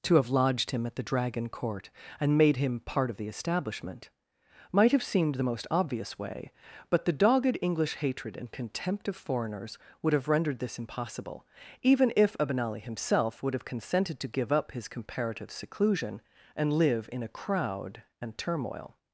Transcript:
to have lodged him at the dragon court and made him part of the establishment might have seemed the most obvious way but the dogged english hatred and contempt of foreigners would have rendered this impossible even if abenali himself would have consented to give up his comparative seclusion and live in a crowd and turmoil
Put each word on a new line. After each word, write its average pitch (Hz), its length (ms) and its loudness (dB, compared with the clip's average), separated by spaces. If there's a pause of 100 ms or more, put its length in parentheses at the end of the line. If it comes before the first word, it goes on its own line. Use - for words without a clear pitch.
to 175 120 4
have 127 140 4
lodged 131 420 2
him 120 140 -2
at 117 100 -6
the 123 80 -4
dragon 120 460 -2
court 107 400 -6 (300)
and 147 180 4
made 151 200 8
him 127 220 0
part 131 300 -2
of 107 80 -8
the 104 100 -6
establishment 120 800 -4 (640)
might 214 200 6
have 277 100 2
seemed 156 320 2
the 127 80 0
most 123 300 0
obvious 135 440 -2
way - 360 -8 (400)
but 175 120 2
the 170 80 2
dogged 233 480 4
english 160 360 0
hatred 127 400 -4
and - 160 -8
contempt - 560 -4
of 196 80 -4
foreigners 110 640 -4 (200)
would 151 140 2
have 139 140 0
rendered 151 320 2
this 127 180 -4
impossible - 680 -8 (380)
even 254 340 4
if 208 220 4
abenali 123 420 0
himself 117 600 0
would 135 120 0
have 127 100 -4
consented 160 560 -2
to 135 80 -6
give 117 240 -2
up 151 180 0
his 120 180 -8
comparative 113 600 -6
seclusion 123 720 -2 (340)
and 151 160 2
live 139 400 2
in 123 120 -6
a 110 40 -6
crowd 110 760 -4 (180)
and 113 160 -8
turmoil 127 580 -6 (180)